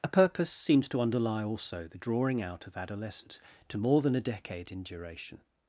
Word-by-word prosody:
A - - +1
purpose 185 -3 +5
seems 140 -5 +4
to 130 - -1
underlie 115 -2 +1
also 105 -6 -5
the 85 +3 -17
drawing 120 +4 0
out 90 -3 -8
of 95 -1 -15
adolescence 105 +2 -8 0.3
to - - -6
more 130 +8 +5
than 140 -3 +2
a 130 - +1
decade 100 -7 -7
in 95 0 -8
duration. 85 -2 -11
110 Hz, 190 wpm, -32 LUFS, 90-125 Hz, 0.3 s, purpose